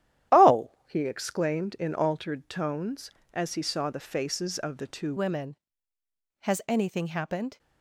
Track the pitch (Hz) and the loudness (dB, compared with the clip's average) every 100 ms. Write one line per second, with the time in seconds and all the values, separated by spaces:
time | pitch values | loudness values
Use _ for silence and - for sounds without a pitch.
0 | _ _ _ 311 381 117 - _ _ 160 | _ _ _ 10 10 8 -2 _ _ -4
1 | 139 - - - 156 156 196 - 170 156 | -4 -6 -6 -2 0 0 -4 -4 -4 0
2 | 156 151 170 143 - 175 156 147 196 269 | 0 0 -6 -8 -8 -4 -4 -4 -6 -8
3 | - _ _ - 170 - 156 165 147 143 | -12 _ _ -6 -4 -4 -4 -2 -4 -6
4 | - 147 139 - 180 180 151 135 135 - | -6 -4 -4 -4 -6 -6 -8 -8 -10 -6
5 | 156 143 196 160 139 147 _ _ _ _ | -6 -2 -2 -2 -6 -14 _ _ _ _
6 | _ _ _ _ - 196 - 233 190 180 | _ _ _ _ -2 -2 0 0 0 -2
7 | 170 165 156 180 247 - _ _ | -4 -4 -4 -6 -6 -10 _ _